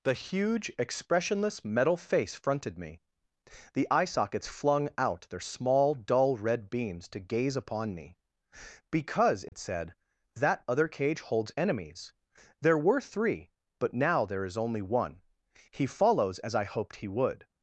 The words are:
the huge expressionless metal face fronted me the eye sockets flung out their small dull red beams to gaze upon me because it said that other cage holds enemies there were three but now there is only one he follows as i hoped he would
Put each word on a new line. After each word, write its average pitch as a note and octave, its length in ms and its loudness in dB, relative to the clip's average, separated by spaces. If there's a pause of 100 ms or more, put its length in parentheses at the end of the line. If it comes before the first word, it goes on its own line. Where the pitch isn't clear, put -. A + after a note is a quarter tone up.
the - 280 -2
huge G#3+ 480 0
expressionless G3+ 840 -2
metal B2 320 2
face E3+ 380 0
fronted C#3 420 -4
me E2 260 -12 (760)
the C3+ 160 2
eye E3 180 4
sockets G#2 380 -2
flung C#3+ 500 0
out G#2+ 320 -2
their F2+ 100 -8
small C3+ 540 2
dull C3 440 2
red A2 340 -2
beams G#2 380 -4
to G#2+ 100 -10
gaze A#2+ 360 0
upon A2 380 -4
me E2 240 -12 (720)
because E3 540 2
it - 160 -14
said E2+ 340 -6 (420)
that C#3+ 320 0
other C#3+ 200 2
cage D3+ 340 -2
holds A2 340 -2
enemies C3+ 580 -4 (480)
there D#3 180 6
were G#3+ 220 4
three F3 500 -2 (260)
but - 160 0
now C#3 320 2
there G2 180 -2
is F#2 140 -4
only A2+ 240 -2
one F#2 400 -2 (480)
he - 160 -2
follows B2+ 540 2
as A2 160 -6
i G#2+ 80 2
hoped G2+ 400 -6
he G#2 60 -6
would G#2 360 -2 (180)